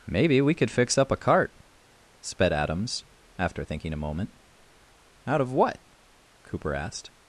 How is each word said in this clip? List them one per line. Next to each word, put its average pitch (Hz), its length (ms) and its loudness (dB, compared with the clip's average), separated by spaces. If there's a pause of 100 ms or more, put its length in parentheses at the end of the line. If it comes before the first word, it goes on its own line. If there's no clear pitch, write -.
"Maybe 135 340 4
we 139 120 4
could 123 180 0
fix - 260 2
up 135 140 2
a 110 60 0
cart," - 380 2 (640)
sped 90 320 0
Adams, 80 520 -4 (320)
after 85 260 -4
thinking 78 320 -6
a 76 40 -6
moment. 76 340 -6 (960)
"Out 139 140 0
of 127 100 -2
what?" 180 280 0 (640)
Cooper 80 300 -6
asked. 73 360 -8 (180)